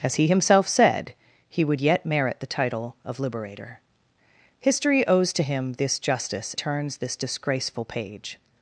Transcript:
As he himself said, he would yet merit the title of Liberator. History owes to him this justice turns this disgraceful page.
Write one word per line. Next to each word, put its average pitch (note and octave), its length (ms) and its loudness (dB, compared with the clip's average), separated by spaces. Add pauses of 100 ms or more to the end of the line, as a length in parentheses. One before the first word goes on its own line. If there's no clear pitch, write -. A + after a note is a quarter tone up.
As C3 120 -2
he D#3 120 4
himself F#3+ 400 6
said, D3+ 460 2 (360)
he - 140 0
would D3 180 2
yet D3 240 2
merit D3 340 0
the C3+ 80 -8
title A#2+ 480 -4 (100)
of A#2+ 140 -8
Liberator. A2+ 640 -8 (760)
History C4+ 480 2
owes F#3 260 4
to E3+ 100 0
him C3 300 -2
this C3+ 260 -2
justice - 540 -4
turns D3 440 -4
this - 200 -6
disgraceful C3 680 -4
page. G#2 540 -10 (240)